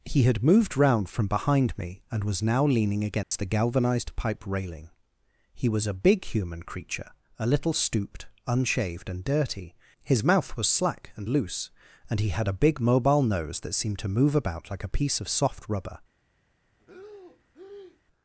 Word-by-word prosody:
He 140 -5 +2
had 120 -2 +3
moved 195 - +5
round 125 -9 +4
from 105 +4 -2
behind 130 +5 +1
me 95 -1 -9
and 110 -3 -3
was 105 -1 -2
now 120 +6 +2
leaning 105 -7 +2
against 105 -1 -3
the 100 - -3
galvanized 120 +4 0
pipe 110 -2 -4
railing. 90 -5 -6 0.6
"He 120 - -1
was 110 -1 0
a 100 -2 -1
big 195 0 +5
human 85 -7 -5
creature, - - -8 0.3
a - - -4
little 145 +6 +1
stooped, 110 -9 -1 0.2
unshaved 120 -8 -1
and 90 0 -7
dirty; 100 - -2 0.3
his - - +2
mouth - - +2
was - - +2
slack - - +1
and 105 0 -8
loose, 125 -8 -2 0.4
and 110 -3 -2
he 110 - 0
had 110 +4 -2
a 95 -1 -4
big 150 -1 +5
mobile 130 +4 +4
nose 95 - -1
that - - -5
seemed 105 -3 -1
to 105 - -5
move 140 +9 +3
about 95 - -3
like 100 -1 -8
a 95 - -10
piece 145 -1 0
of - - -8
soft - - 0
rubber. - - -6
110 Hz, 170 wpm, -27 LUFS, 100-130 Hz, 0.6 s, moved